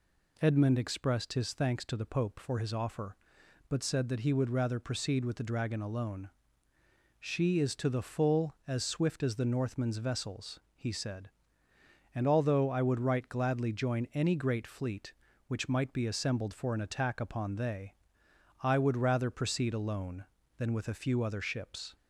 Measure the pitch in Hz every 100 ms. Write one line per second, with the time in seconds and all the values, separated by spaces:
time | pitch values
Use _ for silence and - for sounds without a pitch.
0 | _ _ _ _ 156 143 139 123 113 -
1 | 139 120 - 127 117 - 135 120 - 113
2 | 110 139 107 - - 120 110 113 113 -
3 | 101 - _ _ - _ _ 135 - 139
4 | 123 127 131 135 127 127 123 120 - 123
5 | - 135 123 113 113 117 113 110 104 113
6 | 113 95 95 _ _ _ _ _ _ _
7 | _ _ - - 175 180 139 - 143 123
8 | - - 151 156 160 - - - - -
9 | 160 - 135 110 120 123 127 - 117 110
10 | 120 123 107 92 - - _ _ 123 101
11 | 110 95 95 _ _ _ _ _ _ _
12 | _ 123 127 156 147 139 135 127 127 123
13 | 127 127 123 123 127 123 120 107 127 117
14 | 120 147 156 175 131 120 - - 131 101
15 | - - _ _ _ 123 - 127 135 131
16 | 117 107 139 123 107 - 131 110 104 -
17 | 127 - 117 117 101 101 123 101 98 _
18 | _ _ _ _ _ _ 131 139 135 123
19 | 127 127 123 - 117 - 117 107 107 104
20 | 92 90 - _ _ - 117 113 110 104
21 | 135 123 113 104 - - 98 - - -